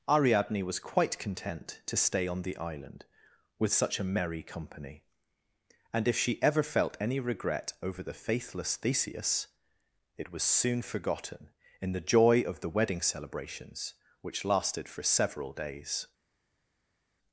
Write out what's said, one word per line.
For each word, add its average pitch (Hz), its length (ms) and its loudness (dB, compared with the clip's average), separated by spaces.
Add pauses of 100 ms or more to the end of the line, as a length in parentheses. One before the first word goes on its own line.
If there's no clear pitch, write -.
Ariadne 113 560 4
was 92 160 -2
quite - 400 0
content - 680 -6
to - 100 -6
stay 92 320 2
on 90 140 -2
the 90 160 -4
island 76 480 -8 (520)
with 107 160 2
such - 260 0
a 101 40 -2
merry 90 380 0
company, 76 640 -10 (880)
and 113 160 2
if 117 100 2
she - 240 0
ever 147 220 4
felt - 360 0
any 123 200 -2
regret 117 640 -2
over 90 200 -4
the 82 120 -6
faithless - 640 -4
Theseus, - 720 -2 (680)
it 82 160 -8
was 85 120 -4
soon 123 380 2
forgotten - 680 -4 (320)
in 92 100 0
the 90 80 0
joy 117 420 8
of 90 200 -4
the 87 80 -4
wedding 95 320 0
celebrations, - 920 -6 (260)
which - 240 -6
lasted 92 420 0
for - 160 -10
several 73 480 0
days. 71 560 -8 (1300)